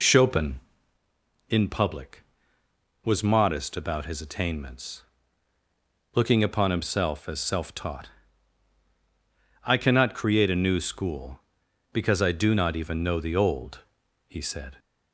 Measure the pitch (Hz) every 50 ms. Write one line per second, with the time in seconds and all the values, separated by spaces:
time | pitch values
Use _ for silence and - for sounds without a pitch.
0 | - - - 131 131 120 - 87 78 71 65 - _ _ _ _ _ _ _ _
1 | _ _ _ _ _ _ _ _ _ _ 113 110 104 90 - - 107 90 78 69
2 | 67 - - - _ _ _ _ _ _ _ _ _ _ _ _ _ _ _ _
3 | _ 113 107 95 - 104 107 110 107 92 80 71 - - - 90 78 80 78 78
4 | 76 78 80 73 78 71 - - 92 87 80 76 67 64 64 - - - - -
5 | _ _ _ _ _ _ _ _ _ _ _ _ _ _ _ _ _ _ _ _
6 | _ _ _ 123 117 - 123 110 107 104 - 110 101 95 98 87 - - - 101
7 | 90 78 76 - - - 78 - - - 98 90 82 - - - - 82 71 -
8 | - - - _ _ _ _ _ _ _ _ _ _ _ _ _ _ _ _ _
9 | _ _ _ _ _ _ _ _ _ _ _ _ _ 120 127 127 - 139 127 131
10 | 131 117 - - - 110 104 107 104 92 92 90 92 95 92 87 - - - -
11 | 98 90 78 67 64 67 67 - _ _ _ _ _ _ _ _ _ _ _ 113
12 | 104 - 104 87 101 90 87 80 101 107 110 104 90 82 82 82 80 78 82 82
13 | 85 87 87 85 78 82 82 92 104 92 73 64 - 73 - - _ _ _ _
14 | _ _ _ _ _ _ - 80 73 - - 71 69 71 69 - _ _ _ _
15 | _ _